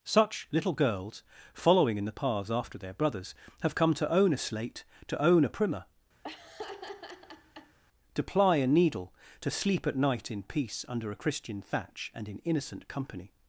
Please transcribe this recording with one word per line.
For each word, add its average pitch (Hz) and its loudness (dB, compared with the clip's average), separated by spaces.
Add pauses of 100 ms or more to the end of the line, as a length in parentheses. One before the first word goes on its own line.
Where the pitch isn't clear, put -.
Such - 2
little 170 0
girls, 107 0 (320)
following 151 4
in 101 -2
the 107 -4
paths 107 -2
after 117 -4
their 95 -10
brothers, 117 -2 (260)
have 160 0
come 160 4
to 151 -2
own 185 4
a 160 0
slate, - -6 (240)
to - -4
own 160 6
a 113 -2
primer, 104 -2 (2250)
to 151 -2
ply 185 4
a 135 2
needle, 139 2 (280)
to 139 -2
sleep - 0
at 139 0
night 131 0
in 101 -6
peace - -6
under 113 -4
a 101 -10
Christian 110 -6
thatch - -8
and 107 -10
in 101 -10
innocent 151 -4
company. 101 -10 (160)